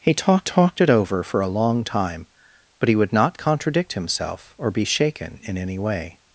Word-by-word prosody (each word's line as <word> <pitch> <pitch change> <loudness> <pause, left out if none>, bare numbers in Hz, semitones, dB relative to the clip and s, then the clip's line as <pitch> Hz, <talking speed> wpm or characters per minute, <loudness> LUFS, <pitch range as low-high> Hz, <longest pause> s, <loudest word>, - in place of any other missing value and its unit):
He 160 - +3
talked 190 -1 +2
talked 180 -2 +3
it 180 -5 +5
over 95 -6 +3
for - - -1
a 95 - -1
long 115 +4 0
time, 95 -8 -4 0.5
but 130 - 0
he 115 - +5
would 105 -3 +2
not 110 +9 +3
contradict 155 +3 -1
himself 90 -4 -5
or - - -3
be 105 - -1
shaken 150 +6 -1
in 95 -4 -7
any 95 +1 -6
way. 95 -5 -5
110 Hz, 200 wpm, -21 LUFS, 95-155 Hz, 0.5 s, it